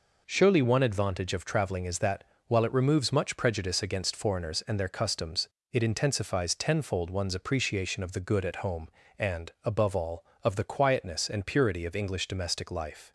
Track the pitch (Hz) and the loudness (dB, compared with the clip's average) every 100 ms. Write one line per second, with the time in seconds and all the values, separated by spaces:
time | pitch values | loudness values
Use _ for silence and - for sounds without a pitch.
0 | _ _ - - 190 180 120 127 131 98 | _ _ -6 4 6 6 6 4 4 2
1 | 101 92 92 92 - 110 95 92 90 85 | 0 -2 -4 -4 -2 -2 0 -2 -4 -2
2 | 101 98 - _ _ 117 113 127 135 156 | -2 -2 -10 _ _ 2 4 2 4 4
3 | 120 139 185 - 127 104 92 87 92 95 | 4 0 0 0 0 2 -2 -2 -2 -2
4 | 87 - 110 92 82 - - 104 95 - | -2 -2 -2 0 -2 -6 -2 -2 -2 -2
5 | 110 - 85 87 - _ _ 120 113 104 | -2 -2 -4 -4 -6 _ _ 0 0 2
6 | 143 - 104 95 87 - - 160 - 92 | 0 0 -2 -2 -2 -2 0 0 0 -2
7 | 85 95 98 90 - 135 - 101 92 - | 0 -2 -2 -4 -2 0 0 -2 -2 -4
8 | 90 98 90 104 90 - 98 85 80 _ | -4 -6 0 0 0 -4 -4 -4 -8 _
9 | - - 104 85 82 _ - 104 104 95 | -20 -4 -2 -2 -8 _ -2 2 2 2
10 | 82 82 _ _ 120 98 104 - 135 131 | -2 -8 _ _ -2 -2 -4 2 2 2
11 | 92 80 - 104 - 147 120 87 85 101 | -2 -4 -2 -2 0 2 2 2 -4 -4
12 | 98 95 - 95 85 - - 87 78 - | -2 -4 -4 -4 -2 -4 -4 -6 -6 -10
13 | - | -20